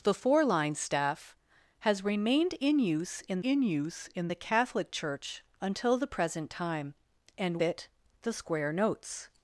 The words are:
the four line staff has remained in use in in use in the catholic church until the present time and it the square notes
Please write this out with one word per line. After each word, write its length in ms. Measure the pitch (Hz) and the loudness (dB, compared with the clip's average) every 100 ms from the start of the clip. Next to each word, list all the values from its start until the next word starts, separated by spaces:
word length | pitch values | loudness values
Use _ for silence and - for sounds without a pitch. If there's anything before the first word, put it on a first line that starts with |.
the 100 | - | 2
four 300 | 196 254 302 | 2 4 4
line 320 | 285 170 151 | 4 2 2
staff 600 | 151 - 143 143 156 - - _ _ _ _ | -2 -2 0 0 -2 -10 -20 _ _ _ _
has 220 | 220 196 | 0 0
remained 500 | 196 208 214 277 359 - | 0 0 2 2 2 0
in 200 | 277 302 | 2 4
use 420 | 208 156 175 - - | 4 0 -2 -10 -4
in 140 | 185 | -2
in 220 | 247 277 | 2 2
use 440 | 240 151 151 - - | 2 2 -2 -6 -10
in 140 | - 170 | -6 -4
the 60 | |
catholic 560 | 175 - 226 247 226 165 | -4 0 2 2 -2 -4
church 520 | - 156 139 - - _ _ | -4 -4 -6 -8 -14 _ _
until 380 | 196 196 240 247 | -4 0 2 2
the 80 | 269 | 0
present 440 | - 165 165 151 | -2 -2 -2 -8
time 440 | - 170 160 143 - _ _ _ - | -6 -4 -4 -6 -12 _ _ _ -4
and 240 | 185 170 | -2 2
it 280 | 165 180 - _ _ _ | 0 0 -12 _ _ _
the 100 | 233 | -8
square 400 | 220 - 156 147 | -6 -4 -2 0
notes 560 | 170 214 - - - - _ | 2 0 0 -8 -14 -14 _